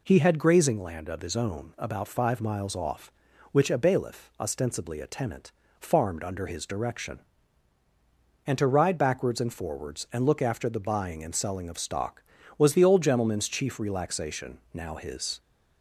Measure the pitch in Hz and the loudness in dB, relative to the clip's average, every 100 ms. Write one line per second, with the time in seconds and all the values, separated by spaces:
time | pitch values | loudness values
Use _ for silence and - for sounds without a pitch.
0 | - 190 175 160 160 175 143 107 87 82 | 6 6 6 4 6 6 4 0 -6 -10
1 | 80 82 85 113 117 78 78 - 123 107 | -8 -8 -4 -2 -2 -4 -12 -10 -6 -6
2 | 104 - 120 123 110 104 98 92 78 - | -4 -2 0 0 -4 -4 -4 -4 -4 -6
3 | - _ _ _ - 139 139 135 165 170 | -10 _ _ _ 0 2 4 2 4 2
4 | 62 - - _ 117 - 123 - 90 76 | -2 -14 -20 _ -6 -2 -2 -2 -8 -8
5 | 67 - 127 67 - _ _ _ - 170 | -10 -6 -6 -8 -16 _ _ _ 2 4
6 | 107 82 87 92 90 85 - 101 120 - | 4 -2 -6 -6 -6 -8 -6 -4 -4 -6
7 | - 67 _ _ _ _ _ _ _ _ | -12 -12 _ _ _ _ _ _ _ _
8 | _ _ _ _ - 135 135 143 175 165 | _ _ _ _ -4 2 4 4 4 4
9 | 135 127 127 117 120 - 87 69 73 76 | 2 2 -2 0 -4 -4 -8 -6 -8 -10
10 | - 120 131 151 123 110 120 113 98 107 | -8 0 2 2 0 -2 -4 -4 -2 -2
11 | 92 80 80 - 107 95 87 82 - 78 | -2 -8 -6 -4 -4 -4 -8 -8 -6 -4
12 | 62 - _ _ - - 147 160 180 196 | -6 -8 _ _ -20 4 4 8 6 6
13 | 151 123 113 107 - - 135 - 104 95 | 4 2 2 0 -4 -4 -4 -4 -4 -4
14 | 87 - 78 - 65 62 _ 85 82 78 | -4 -6 -6 -8 -12 -14 _ -12 -10 -10
15 | - 65 - - _ _ _ _ | -10 -8 -8 -10 _ _ _ _